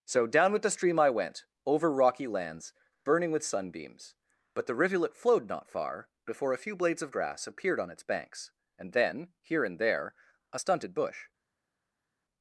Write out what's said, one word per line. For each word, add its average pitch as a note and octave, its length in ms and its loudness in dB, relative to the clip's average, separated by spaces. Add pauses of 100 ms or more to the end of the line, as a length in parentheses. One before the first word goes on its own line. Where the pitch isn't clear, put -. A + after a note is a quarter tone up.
So A#2+ 220 2
down D#3 240 4
with G#3 100 0
the G#3 80 2
stream F3 300 2
I D3 100 8
went, G2+ 360 -2 (200)
over D3+ 260 2
rocky C3 340 4
lands, E2+ 460 -6 (320)
burning E3 280 2
with D#3 120 -2
sunbeams. E2+ 680 -8 (400)
But A2+ 120 -4
the B2 80 -4
rivulet E3+ 400 0
flowed G3 340 2
not E2+ 200 -8
far, D#2 420 -8 (160)
before C3 260 -4
a B2+ 60 -2
few G#3+ 180 -10
blades E3+ 260 0
of C#3 100 -8
grass D#2+ 380 -4
appeared C3 320 -2
on F2+ 100 -4
its D#2+ 140 -16
banks, - 480 -8 (260)
and F#2 160 -12
then, A#2+ 360 0 (120)
here D#3 220 -2
and F2+ 160 -4
there, F#2 340 0 (400)
a C3 60 -6
stunted C#3+ 380 -2
bush. - 320 -4 (1160)